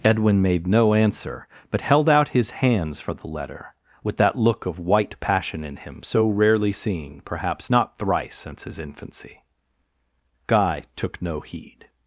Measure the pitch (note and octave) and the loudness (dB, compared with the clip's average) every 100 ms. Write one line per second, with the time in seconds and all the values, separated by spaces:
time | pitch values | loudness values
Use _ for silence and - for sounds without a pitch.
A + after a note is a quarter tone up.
0 | A2+ A2 G#2+ G2+ F#2+ F2+ F2+ A2 A2 G#2+ | 4 4 4 4 4 2 2 2 4 4
1 | G#2+ G2+ - B1+ - - _ - - D3 | 2 0 -10 -12 -14 -20 _ -6 2 2
2 | D3+ D3 D3 C3 A2+ - C3 A2 D#2 D2 | 4 2 2 0 -2 0 0 2 -2 -6
3 | - D2+ E2 D#2 C#2+ C#2+ - _ _ _ | -8 -8 -8 -8 -8 -10 -16 _ _ _
4 | G#2+ - G#2 - A2+ A2 - E2+ F2 G#2 | -6 2 2 4 2 2 -6 -6 2 2
5 | G#2+ - - F#2+ - D#2+ D2+ C#2 - D2+ | 2 -4 0 0 0 -8 -10 -10 -14 -14
6 | - A2+ A2 G2+ G#2+ A2 G#2 F#2+ A2 F2 | -2 2 2 4 4 4 2 0 -4 -4
7 | C#2+ D#2 - F2 F2+ D#2+ - B2 - - | -6 -14 -8 -6 -4 -6 0 2 2 -4
8 | G2 E2+ C#2 - - C2+ - - D2+ C#2 | 0 0 -2 -12 -12 -12 -12 -10 -10 -10
9 | - - - - _ _ _ _ _ _ | -14 -14 -16 -20 _ _ _ _ _ _
10 | _ _ _ _ - A2 F#2 D2+ - - | _ _ _ _ 2 4 4 -2 -8 -6
11 | - - F2 D2+ - E2 - _ - _ | -6 -4 -4 -4 -6 -12 -14 _ -20 _